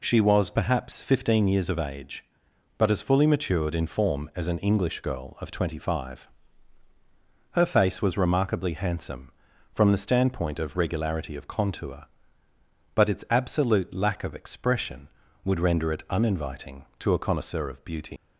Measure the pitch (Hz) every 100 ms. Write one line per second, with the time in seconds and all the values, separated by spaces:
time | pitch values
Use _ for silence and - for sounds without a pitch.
0 | - 117 104 104 98 - 90 127 - -
1 | - 131 - 110 98 98 90 82 71 69
2 | 67 - _ _ _ _ _ _ 104 107
3 | - 135 151 147 - 87 78 82 80 -
4 | 101 71 76 - 82 85 101 107 85 -
5 | 76 65 65 - 85 - 87 76 - 82
6 | 65 65 - - _ - - - - _
7 | _ _ _ _ _ - 170 117 95 -
8 | 98 92 87 90 95 92 90 78 95 87
9 | - 64 67 _ _ _ _ - 104 101
10 | - 123 127 - 78 73 78 90 82 78
11 | 80 80 76 71 - - 101 92 73 65
12 | - _ _ _ _ _ _ _ _ -
13 | 104 98 - 120 127 - 127 104 90 90
14 | 101 104 80 76 - - 123 123 - 64
15 | 71 _ _ _ 95 90 87 85 80 78
16 | - 92 113 92 69 67 69 67 - _
17 | 107 87 - 85 - 82 71 65 - 80
18 | - - _